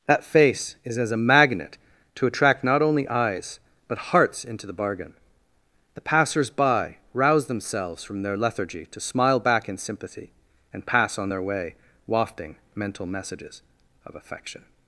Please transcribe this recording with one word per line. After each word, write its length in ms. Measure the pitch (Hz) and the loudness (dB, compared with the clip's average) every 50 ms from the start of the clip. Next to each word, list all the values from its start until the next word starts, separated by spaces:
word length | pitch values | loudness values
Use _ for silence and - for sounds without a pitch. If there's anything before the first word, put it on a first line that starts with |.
| _ | _
That 160 | - 147 - - | 2 2 2 2
face 520 | - - 160 151 135 117 - - - - _ _ | 4 6 6 6 6 4 0 -8 -12 -14 _ _
is 140 | 123 113 | -8 -4
as 140 | 120 120 107 | -4 -2 -2
a 60 | 113 | 0
magnet 600 | 113 117 123 131 147 147 135 117 87 73 - - _ _ _ _ _ _ _ _ | 0 4 6 8 8 6 6 2 -6 -8 -10 -16 _ _ _ _ _ _ _ _
to 100 | - 135 | 0 0
attract 380 | 123 - - 147 139 139 - - | 0 2 4 4 4 4 4 2
not 180 | 127 135 147 | 2 4 4
only 260 | 151 156 151 147 135 | 4 2 2 0 0
eyes, 520 | 123 117 120 120 110 95 90 - - - - _ _ _ _ _ | -2 -2 0 0 0 -2 -4 -8 -12 -18 -18 _ _ _ _ _
but 100 | - 120 | -8 -8
hearts 460 | - - - - 175 147 - - - - | -8 -4 2 4 4 4 4 2 -8 -10
into 240 | 123 113 101 - | -10 -10 -10 -10
the 60 | 98 90 | -12 -6
bargain; 400 | 92 104 101 101 90 82 78 - _ _ _ _ _ _ _ _ _ _ _ _ _ _ _ _ | -4 -4 -4 -2 -6 -8 -14 -14 _ _ _ _ _ _ _ _ _ _ _ _ _ _ _ _
the 60 | - | -14
passers 480 | _ - 151 160 156 - - 156 139 113 | _ 2 2 2 2 2 0 -2 -2 -2
by, 480 | - - 143 135 120 107 87 - - _ _ _ - | 0 2 2 4 4 2 0 -4 -8 _ _ _ -2
rouse 320 | 123 135 143 156 156 131 | 0 2 4 4 2 0
themselves 580 | - 123 107 - - - 104 92 87 82 - - | -2 -6 -6 -6 -6 -6 -4 -4 -6 -8 -12 -12
from 180 | - 104 98 | -10 -8 -6
their 160 | 98 101 98 | -4 -4 -2
lethargy 500 | 101 117 113 - - 95 85 - 82 78 _ | 0 -2 -2 -2 -4 -6 -6 -8 -14 -14 _
to 80 | - 107 | -12 -10
smile 400 | - - - 131 123 131 135 123 | -10 -4 0 2 4 4 2 2
back 300 | 104 123 117 110 - - | 2 2 2 2 0 -4
in 80 | 95 | -10
sympathy, 540 | 90 - - 107 - - 92 - - - - _ _ _ _ _ _ _ _ - | -8 -8 -10 -8 -10 -10 -14 -14 -16 -16 -18 _ _ _ _ _ _ _ _ -14
and 120 | 98 - | -12 -6
pass 320 | - - 120 110 101 - | 0 2 2 2 2 -2
on 140 | - 98 98 | -6 -4 -4
their 140 | 98 95 | -4 -4
way 320 | 92 98 101 98 87 82 - _ _ _ _ _ _ | -4 -4 -4 -4 -4 -6 -10 _ _ _ _ _ _
wafting 500 | - 110 113 113 107 - - 87 76 76 _ _ _ _ | -2 0 0 0 -2 -4 -12 -12 -12 -14 _ _ _ _
mental 320 | 104 104 101 98 - 98 | -8 -8 -8 -6 -8 -8
messages 560 | 87 95 98 90 - 92 - - - - - _ _ _ _ _ _ _ _ _ | -8 -8 -8 -8 -10 -12 -12 -14 -18 -18 -20 _ _ _ _ _ _ _ _ _
of 80 | - - | -18 -18
affection. 480 | - _ - - - _ - - - - _ _ _ _ | -18 _ -14 -16 -14 _ -16 -16 -16 -20 _ _ _ _